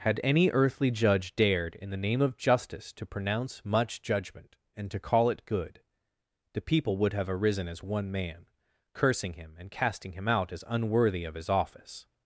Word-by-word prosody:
Had 110 Hz, -1 st, +1 dB
any 155 Hz, +8 st, +6 dB
earthly 135 Hz, +1 st, +3 dB
judge 100 Hz, -5 st, +2 dB
dared, 95 Hz, -7 st, +3 dB
in 100 Hz, -2 st, -12 dB
the -, -, -5 dB
name 105 Hz, +7 st, 0 dB
of 140 Hz, -3 st, +2 dB
justice, 125 Hz, -2 st, +1 dB
to -, -, -10 dB
pronounce 105 Hz, +7 st, -4 dB
much 110 Hz, +1 st, 0 dB
judgment 100 Hz, -5 st, -5 dB, 0.2 s
and 105 Hz, -1 st, -8 dB
to 100 Hz, 0 st, -6 dB
call 115 Hz, +4 st, +4 dB
it' -, -, -5 dB
good,' -, -, -5 dB, 0.7 s
the -, -, -4 dB
people 140 Hz, -12 st, +1 dB
would 105 Hz, 0 st, +2 dB
have 100 Hz, -2 st, -3 dB
arisen 95 Hz, -1 st, 0 dB
as 85 Hz, +1 st, -10 dB
one 100 Hz, 0 st, -4 dB
man, 85 Hz, -3 st, -6 dB, 0.5 s
cursing 115 Hz, -9 st, +1 dB
him 80 Hz, -1 st, -17 dB
and 90 Hz, +2 st, -14 dB
casting 95 Hz, -1 st, -3 dB
him 95 Hz, +4 st, -9 dB
out 110 Hz, -6 st, +2 dB
as 85 Hz, -, -10 dB
unworthy 115 Hz, -5 st, +2 dB
of 80 Hz, -1 st, -9 dB
his 80 Hz, +2 st, -10 dB
office. 95 Hz, -, -2 dB
100 Hz, 185 wpm, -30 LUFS, 95-115 Hz, 0.7 s, any